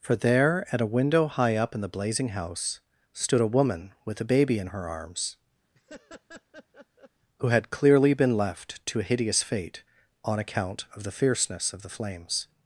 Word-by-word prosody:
For 120 - +1
there 135 - +3
at 125 - -1
a 115 - +1
window 145 +8 +3
high 120 -6 +1
up 115 +3 -1
in 105 - -4
the 95 -3 -8
blazing 110 +6 -2
house, 85 -5 -5 0.3
stood 125 - +2
a 115 - +3
woman 110 -7 +1
with 110 -2 -8
a 115 - -4
baby 130 0 +3
in 95 -3 -6
her 95 -3 -9
arms, 80 +1 -6 2.0
who 130 - 0
had 120 -2 +2
clearly 140 0 +6
been 130 -5 +3
left 100 -5 -5
to - - -2
a - - -5
hideous 120 -4 +3
fate - - -6 0.4
on 110 0 -2
account 105 -1 -5
of 105 - -13
the 100 - -7
fierceness 130 -2 0
of 95 - -14
the 95 - -15
flames. 90 -7 -5
115 Hz, 175 wpm, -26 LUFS, 100-130 Hz, 2.0 s, clearly